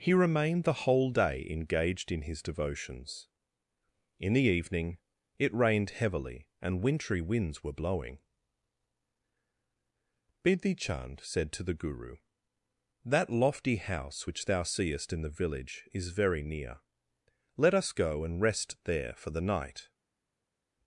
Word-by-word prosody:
He 180 +1 +5
remained 170 -1 +4
the 165 -2 +2
whole 130 0 +5
day 70 - +2
engaged 80 +3 -1
in 85 -3 -2
his 75 0 -7
devotions. 70 -2 -6 0.9
In 95 +5 -1
the 130 0 +6
evening 85 -1 0 0.4
it - - +2
rained 110 -4 +4
heavily 70 - -3
and 90 +1 -1
wintry 130 - +1
winds 85 -3 -2
were - - -6
blowing. - - -4 2.2
Bidhi 185 +1 +4
Chand 65 0 -5
said - - -2
to - - -5
the 90 -1 -1
Guru: 70 -7 -8 0.9
That - - +3
lofty 130 +1 +3
house 85 -8 -5
which - - -4
thou 95 -3 +2
seest 85 -3 -1
in 80 -3 -3
the 75 -1 -6
village 75 -8 -4
is 90 0 -6
very 90 -7 +3
near. 75 -5 -8 0.8
Let 180 - +7
us 195 -2 +3
go 75 -1 0
and 85 +2 -4
rest 110 -3 +1
there - - -2
for - - -10
the 80 +1 -3
night. 90 -8 -3
90 Hz, 135 wpm, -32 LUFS, 75-115 Hz, 2.2 s, Let